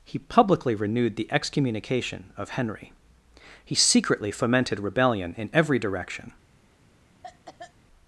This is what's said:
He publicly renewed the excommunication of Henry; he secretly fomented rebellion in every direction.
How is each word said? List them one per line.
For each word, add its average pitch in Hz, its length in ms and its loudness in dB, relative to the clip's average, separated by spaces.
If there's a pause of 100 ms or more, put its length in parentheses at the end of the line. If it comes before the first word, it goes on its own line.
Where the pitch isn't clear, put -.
He - 160 -8
publicly 175 540 4
renewed 107 420 0
the - 160 -6
excommunication 120 1040 -2
of 101 160 -10
Henry; 113 400 -6 (720)
he - 120 -6
secretly 120 560 2
fomented 123 480 2
rebellion 101 580 0
in 110 140 -8
every 147 260 2
direction. 95 540 -6 (1800)